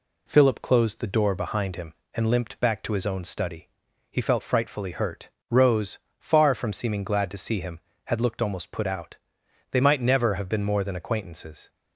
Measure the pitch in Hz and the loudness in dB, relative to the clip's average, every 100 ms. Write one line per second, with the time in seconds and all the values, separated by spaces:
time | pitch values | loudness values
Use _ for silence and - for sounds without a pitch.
0 | _ _ _ 151 143 151 - 123 113 - | _ _ _ 6 6 2 2 2 4 -2
1 | 104 110 104 92 90 107 98 92 80 _ | -2 0 0 0 -2 -2 -4 -6 -10 _
2 | _ - 113 120 120 - 120 107 - 104 | _ -2 2 2 -2 -2 -2 -2 -4 -2
3 | 101 95 87 - 90 85 _ _ _ _ | -2 -2 -4 -2 -4 -6 _ _ _ _
4 | _ - 117 120 - 117 113 - 95 - | _ -4 0 -2 0 -2 -2 -6 -8 -4
5 | 101 - - _ _ 120 131 113 104 - | -6 -6 -18 _ _ 4 4 2 -2 -6
6 | _ _ - 156 151 127 113 - 113 104 | _ _ 2 4 4 2 -2 -2 -2 -2
7 | 98 101 95 98 - 107 90 85 _ _ | -2 -2 -2 -4 -4 -4 -4 -10 _ _
8 | - 113 117 - 107 95 - - 98 92 | -4 0 0 0 -2 -2 -6 -4 -4 -4
9 | 85 - _ _ _ _ _ 131 139 143 | -8 -20 _ _ _ _ _ 2 4 4
10 | 123 131 117 98 95 107 101 104 98 90 | 2 2 2 0 -2 -2 0 -2 -2 -6
11 | - 113 95 80 82 73 - _ _ | -4 -4 -4 -10 -10 -14 -18 _ _